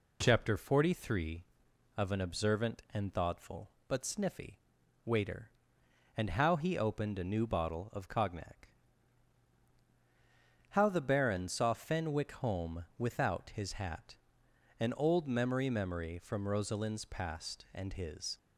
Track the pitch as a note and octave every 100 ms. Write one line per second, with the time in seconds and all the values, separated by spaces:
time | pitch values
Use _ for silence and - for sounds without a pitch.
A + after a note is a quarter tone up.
0 | _ _ - A2+ - G2+ - C#3 D#3+ F3
1 | - G#2 D#2+ E2 - _ _ _ _ -
2 | G2 G2 F2+ - G#2+ G#2+ A#2 A#2 - G#2+
3 | G2 - F2 F2 - F#2+ G#2 _ _ C3+
4 | - - G3 - - - _ _ _ _
5 | - A2+ G2+ F2+ A2+ _ _ _ _ _
6 | _ - G#2+ F2+ D3+ F3 F3 F3+ G#2+ G#2
7 | G#2 F#2+ F2+ A2 A2+ F#2 E2 E2 G2+ G2+
8 | F#2+ B2 G2+ E2+ - - - _ _ _
9 | _ _ _ _ _ _ _ _ _ _
10 | _ _ _ _ _ _ _ G3 G#3 F3+
11 | C3 C3+ C3 F#2 F2+ - A#2 A2+ - D#3+
12 | D#3+ D3 C#3 - B2 F#2 E2+ E2 F2 -
13 | A#2+ - B2+ F2 - - G2 - F#2+ D#2+
14 | - - _ _ _ _ _ _ A2+ C3
15 | D3+ F3 D3 A#2+ B2 B2+ C3+ A2+ F#2 F2
16 | E2 F2 - G#2+ G2+ G#2 G2+ G#2 G#2+ G#2+
17 | - - F2 D#2 - - - - F#2+ F#2+
18 | E2 - - - _